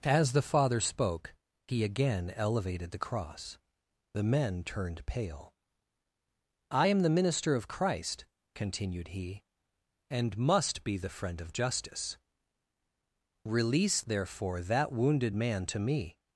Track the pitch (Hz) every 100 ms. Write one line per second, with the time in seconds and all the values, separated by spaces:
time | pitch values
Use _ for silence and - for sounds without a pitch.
0 | 143 147 143 139 - 151 135 120 - -
1 | 110 85 - - _ _ - 120 107 101
2 | 139 98 90 107 107 117 92 92 87 -
3 | - 117 76 - - - _ _ _ _
4 | _ 104 107 143 123 90 82 - 92 85
5 | - 127 98 73 - _ _ _ _ _
6 | _ _ _ _ _ _ _ 131 175 202
7 | 170 165 185 - 165 131 - - 190 92
8 | - - - _ _ - 101 - 98 87
9 | 87 92 90 101 _ _ _ _ _ _
10 | _ 123 120 98 131 190 - - - 101
11 | 92 - 92 85 87 - 123 - - -
12 | - - _ _ _ _ _ _ _ _
13 | _ _ _ _ 113 117 117 143 202 -
14 | - 104 92 - 95 90 87 120 147 113
15 | 131 151 120 104 120 101 95 107 107 147
16 | 82 - _